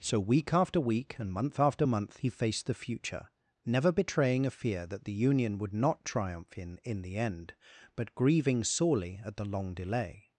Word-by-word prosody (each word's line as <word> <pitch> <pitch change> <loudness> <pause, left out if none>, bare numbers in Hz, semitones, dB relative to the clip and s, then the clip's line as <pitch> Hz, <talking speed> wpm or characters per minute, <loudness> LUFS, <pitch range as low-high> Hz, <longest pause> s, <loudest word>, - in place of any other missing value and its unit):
So, 115 - +2
week 125 +11 +2
after 175 0 +4
week 120 +1 -2
and 100 -5 -5
month 135 +10 -3
after 145 +1 +4
month, 105 -8 0
he 130 - 0
faced 115 -2 -2
the - - -1
future, - - -7 0.4
never 130 +10 +4
betraying 140 -8 +2
a 130 - 0
fear 100 -8 -4
that 100 +3 -10
the 105 -1 -6
Union 125 -4 +3
would 105 0 -6
not 140 +10 +1
triumph 90 -3 -5
in 90 0 -11
in 110 -6 -5
the 90 +2 -9
end, 100 -8 -4 0.4
but - - -6
grieving 135 -4 +3
sorely 105 - +1
at 110 -1 -10
the 105 - -5
long 95 -2 -5
delay. 100 +2 -5
115 Hz, 190 wpm, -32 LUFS, 100-135 Hz, 0.4 s, after